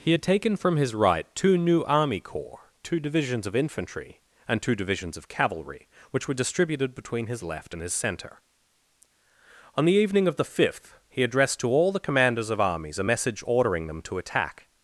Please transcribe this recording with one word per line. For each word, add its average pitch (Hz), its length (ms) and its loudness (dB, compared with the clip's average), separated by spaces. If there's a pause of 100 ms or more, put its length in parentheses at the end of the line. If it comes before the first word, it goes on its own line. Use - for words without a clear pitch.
He 165 120 2
had 165 120 2
taken 208 320 2
from 180 220 2
his 131 180 2
right 92 400 4
two 190 220 4
new 170 260 4
army 143 380 2
corps, - 500 -10 (120)
two 170 180 -4
divisions 143 440 -2
of 98 100 -6
infantry, 101 680 -4 (260)
and 113 160 0
two 120 140 0
divisions 92 400 -4
of 78 100 -16
cavalry, 80 640 -4 (220)
which - 180 -4
were 135 100 -4
distributed 135 560 -2
between 117 320 -6
his 117 160 -8
left 80 320 -10
and 82 80 -10
his 87 140 -6
center. - 480 -6 (1300)
On 151 120 2
the 180 80 4
evening 196 340 4
of 151 80 -2
the 147 80 -2
fifth - 520 -2 (120)
he 131 140 -2
addressed 127 380 2
to 120 100 0
all 170 220 2
the 190 80 -4
commanders 123 500 2
of 104 100 0
armies 82 380 0
a 98 120 0
message 117 380 -2
ordering 107 400 0
them 80 140 -8
to 90 180 -6
attack. - 480 -6 (160)